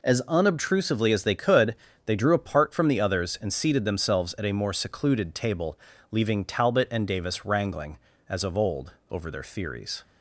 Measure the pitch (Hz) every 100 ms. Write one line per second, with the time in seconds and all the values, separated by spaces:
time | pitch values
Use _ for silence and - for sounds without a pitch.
0 | - 127 131 165 202 160 - 190 180 123
1 | 110 107 110 98 - 170 113 - - _
2 | - 107 127 165 - 147 151 - 160 113
3 | 101 92 90 - 104 - 156 139 104 101
4 | - 95 87 - 104 101 101 95 - -
5 | 143 123 85 - 117 92 80 - - -
6 | _ 110 110 104 92 - 120 123 127 113
7 | 101 92 87 - 104 104 101 80 76 76
8 | _ _ _ 92 95 92 104 73 69 -
9 | _ 92 82 73 - - 82 58 50 -
10 | - _